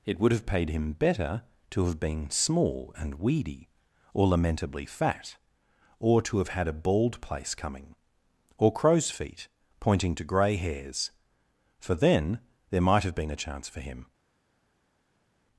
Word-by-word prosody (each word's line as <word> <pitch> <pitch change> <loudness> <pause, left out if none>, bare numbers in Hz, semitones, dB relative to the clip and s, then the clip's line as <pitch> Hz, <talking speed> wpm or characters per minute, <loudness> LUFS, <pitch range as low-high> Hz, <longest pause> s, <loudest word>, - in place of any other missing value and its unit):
It 100 - -3
would 120 +2 +5
have 115 -1 +1
paid 85 -5 -1
him 75 -1 -3
better 115 - 0 0.3
to 95 - +1
have 85 -3 -2
been 75 -2 -4
small 155 - +1
and 75 -3 -7
weedy, 110 - -2 0.4
or 100 - +4
lamentably 85 -3 0
fat, - - -3 0.6
or 115 0 +5
to 105 - -1
have 95 - -1
had 90 -2 -2
a 80 - -2
bald 100 +9 +1
place - - -5
coming, 70 -2 -11 0.6
or 110 0 +5
crow's 160 +3 +4
feet - - -10 0.3
pointing 90 -4 +2
to 85 - -7
grey 100 +5 +3
hairs; 70 -8 -4 0.7
for - - -2
then 95 +10 +3 0.3
there 95 -2 +2
might 100 +3 +5
have 90 -4 -3
been 75 -2 -4
a - - -5
chance - - -8
for - - -13
him. 65 0 -12
90 Hz, 155 wpm, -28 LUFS, 75-110 Hz, 0.7 s, would